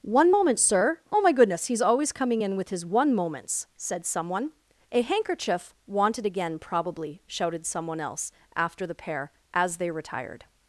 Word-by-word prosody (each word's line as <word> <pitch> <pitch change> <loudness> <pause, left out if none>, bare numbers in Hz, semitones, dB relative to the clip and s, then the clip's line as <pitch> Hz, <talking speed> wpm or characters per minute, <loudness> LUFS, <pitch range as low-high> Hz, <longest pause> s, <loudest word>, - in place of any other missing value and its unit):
"One 285 +11 +6
moment, 375 - +5
sir!" 265 - +5
"Oh, 420 - +5
my 365 -4 +6
goodness! 195 -11 +5
he's 245 -1 -1
always 245 +5 +4
coming 240 -4 0
in 195 -2 -1
with 190 -1 -5
his 180 -3 -5
'one 245 +9 +3
moments'!" 165 - -2
said 175 -2 -5
someone. 185 - -2 0.4
"A 245 - +4
handkerchief 360 - -2
wanted 210 +4 +1
again 180 -6 -3
probably!" 170 -1 -5
shouted 170 -4 -4
someone 165 -2 -4
else 150 - -5 0.2
after 170 +2 -2
the 170 - -8
pair 145 -5 -7 0.2
as 175 -1 +1
they 175 -1 -3
retired. 160 -2 -9
190 Hz, 170 wpm, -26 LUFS, 170-245 Hz, 0.4 s, One